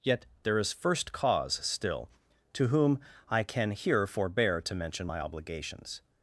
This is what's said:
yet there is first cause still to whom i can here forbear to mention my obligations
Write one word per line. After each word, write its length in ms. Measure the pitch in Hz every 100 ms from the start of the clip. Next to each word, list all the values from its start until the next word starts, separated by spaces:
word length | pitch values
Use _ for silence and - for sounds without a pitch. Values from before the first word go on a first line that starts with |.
yet 220 | 131 123 - -
there 140 | 107 107
is 160 | 101
first 380 | - 175 175 -
cause 420 | - 131 90 67 -
still 440 | - - 101 71 60 _ _ _ _
to 140 | - 127
whom 320 | 151 147 139 - - -
i 140 | 113
can 280 | 110 127 107
here 360 | 101 190 117
forbear 560 | 98 - 95 104 110 85
to 140 | -
mention 320 | 92 82 -
my 160 | 87 82
obligations 840 | 76 80 80 80 76 - - - _ _